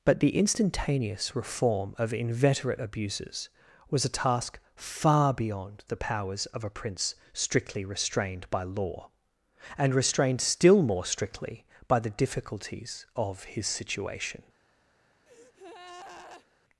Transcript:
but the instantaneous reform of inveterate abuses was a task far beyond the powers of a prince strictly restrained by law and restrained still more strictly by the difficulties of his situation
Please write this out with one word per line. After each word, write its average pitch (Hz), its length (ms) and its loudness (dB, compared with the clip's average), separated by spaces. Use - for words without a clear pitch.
but - 160 6
the - 160 4
instantaneous 143 1000 0
reform 104 640 0
of 117 120 0
inveterate 120 680 2
abuses - 720 -6
was 139 120 2
a 131 60 0
task - 500 0
far 147 580 4
beyond 101 560 -4
the 117 80 -2
powers 101 500 -4
of 117 160 -8
a 104 80 -4
prince - 420 -6
strictly - 520 -2
restrained 95 640 -4
by 92 140 0
law 92 480 -4
and 135 160 2
restrained 131 480 2
still 185 400 8
more 98 240 2
strictly - 600 -6
by 123 120 6
the 113 100 -2
difficulties - 960 -6
of 98 280 -4
his - 240 -6
situation - 760 -6